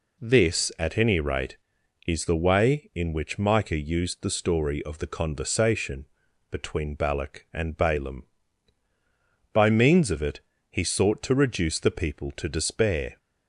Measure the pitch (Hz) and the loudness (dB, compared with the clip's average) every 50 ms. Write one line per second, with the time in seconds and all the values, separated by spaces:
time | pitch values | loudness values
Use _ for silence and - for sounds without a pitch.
0 | _ _ _ _ 123 113 127 123 90 80 - - - - - - 82 82 - 107 | _ _ _ _ -2 4 6 6 6 6 2 -2 -4 -4 -4 -4 -4 -2 0 2
1 | 113 120 98 82 73 71 67 67 65 - - _ _ _ _ _ _ _ _ _ | 2 2 2 2 0 0 -2 -2 -4 -6 -10 _ _ _ _ _ _ _ _ _
2 | _ - 82 80 - - 85 80 82 90 92 98 110 123 143 151 _ - _ 85 | _ -4 -4 -2 0 -2 0 2 4 4 4 4 4 2 2 0 _ -12 _ -4
3 | 85 82 78 78 76 - - - 101 104 110 110 95 - 85 78 73 76 85 85 | -4 -2 -2 -4 -6 -6 -6 -2 0 2 2 2 0 0 -4 -4 -2 -2 -2 -2
4 | 90 87 - _ - 101 - - - 95 85 80 76 73 73 73 - 76 76 - | -2 -2 -6 _ -6 -6 -6 -2 -2 0 0 0 0 -2 -4 -4 -6 -10 -8 -10
5 | - - - - 85 80 73 69 76 - - - 110 113 113 - - - 69 69 | -10 -10 -6 -4 -4 -4 -4 -6 -6 -4 0 0 2 0 0 -2 -4 -8 -10 -12
6 | 71 _ _ _ _ _ _ _ _ _ - 82 - - - 82 76 73 73 - | -12 _ _ _ _ _ _ _ _ _ -12 -10 -10 -8 -6 -6 -4 -6 -4 -2
7 | 73 71 71 69 67 - - - _ _ - 80 82 80 76 - 90 82 78 73 | -2 -2 -2 -4 -6 -8 -12 -20 _ _ -8 -6 -6 -6 -2 0 0 0 0 -2
8 | 67 67 67 64 - _ _ _ _ _ _ _ _ _ _ _ _ _ _ _ | -4 -8 -10 -12 -16 _ _ _ _ _ _ _ _ _ _ _ _ _ _ _
9 | _ _ _ _ _ _ _ _ _ _ _ 110 104 110 110 110 120 135 175 185 | _ _ _ _ _ _ _ _ _ _ _ 4 4 6 6 6 6 6 6 6
10 | 156 101 82 71 73 73 - - _ _ _ _ _ _ _ - 87 - - - | 4 2 -2 -2 -2 -6 -6 -8 _ _ _ _ _ _ _ -4 -2 -2 0 2
11 | 98 101 107 - - - 131 135 143 127 - - 87 78 - - - - - - | 2 2 2 0 -2 -2 2 2 2 0 0 -2 -2 -2 -2 0 -2 -2 -2 0
12 | 87 78 71 _ 71 69 - - - 80 69 80 - - - - 110 107 90 73 | -6 -6 -6 _ -10 -10 -8 -8 -8 -6 -4 -4 -6 -6 0 0 0 0 0 -2
13 | 65 60 - _ _ _ _ _ _ | -6 -8 -12 _ _ _ _ _ _